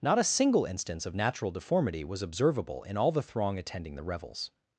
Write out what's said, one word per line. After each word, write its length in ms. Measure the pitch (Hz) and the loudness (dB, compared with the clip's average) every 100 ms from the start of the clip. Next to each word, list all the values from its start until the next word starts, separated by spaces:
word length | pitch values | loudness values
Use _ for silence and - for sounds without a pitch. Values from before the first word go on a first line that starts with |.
Not 140 | 135 220 | 4 4
a 60 | |
single 420 | - - 277 226 | 4 4 6 4
instance 400 | 98 92 - 82 | 2 -4 -6 -6
of 100 | 92 | -4
natural 380 | 92 110 - 104 | 0 0 0 -4
deformity 540 | 87 - 180 127 80 76 | -4 0 2 2 -2 -6
was 160 | 95 | -6
observable 600 | 92 82 147 131 85 65 | -6 2 2 2 -4 -8
in 120 | - 101 | -4 2
all 160 | 135 | 2
the 100 | 156 | 2
throng 360 | - 117 101 98 | -2 -2 -2 -2
attending 380 | 90 92 80 71 | -6 -8 -8 -8
the 80 | |
revels. 460 | 82 87 62 - - _ _ | -6 -6 -8 -12 -12 _ _